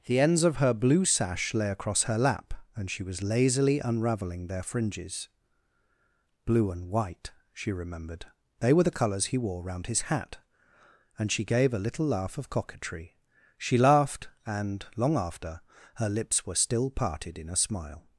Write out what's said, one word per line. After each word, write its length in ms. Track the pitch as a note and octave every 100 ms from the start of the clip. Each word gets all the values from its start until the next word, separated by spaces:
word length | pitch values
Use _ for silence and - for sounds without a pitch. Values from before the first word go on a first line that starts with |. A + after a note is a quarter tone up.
| -
The 120 | B2+
ends 240 | D3 E3+
of 120 | E3+
her 180 | B2+ C3+
blue 320 | A2 B2+ E3
sash 480 | F#3 - F#2 F2+ -
lay 160 | A2+ G#2
across 340 | G2 - G2
her 140 | - A2
lap, 380 | C3+ G#2 - - -
and 140 | - F#2+
she 140 | -
was 180 | F#2 F2
lazily 580 | G2+ A#2 B2+ B2+ C#3 C#3+
unravelling 680 | A#2+ A#2 A#2 A2 F#2 F2+ F2
their 160 | F#2
fringes. 680 | F2 B2 A2 F2+ F2 - - _ _ _ _ _ _ _ _ _ _ _
"Blue 280 | - A#2 G2+
and 180 | F2 F2+
white!" 420 | G#2+ G2 E2+ - - _
she 180 | - -
remembered. 540 | F#2 F2 E2+ E2 E2 - _ _ _
"They 120 | A#2
were 140 | D#3+ D#3
the 120 | -
colours 260 | A2+ G2
he 120 | - C3
wore 260 | A#2 F2+
round 240 | F2 F2+ F#2
his 220 | A2+ -
hat." 300 | C#3+ - - _ _ _ _ - _ _ -
And 120 | G#2+
she 140 | -
gave 300 | G#2 A#2 C3+
a 100 | A2
little 220 | G#2+ - D#3
laugh 320 | G2+ F#2+ -
of 100 | -
coquetry. 680 | A#2 - - - E2+ D#2+ _ _ _ _ _
She 180 | - A#2+
laughed, 540 | C3 D3 C#3+ - - _ -
and, 400 | G#2 G#2 G2 - -
long 220 | C3 D3+
after, 420 | F2 - E2 E2 _ - - -
her 120 | G#2+
lips 380 | G#2+ A2 - -
were 100 | F2+
still 340 | - A#2 C3
parted 480 | - A2+ D2+ E2+ E2
in 120 | D#2+
a 120 | F2+
smile. 440 | - G#2 D2+ C#2+ _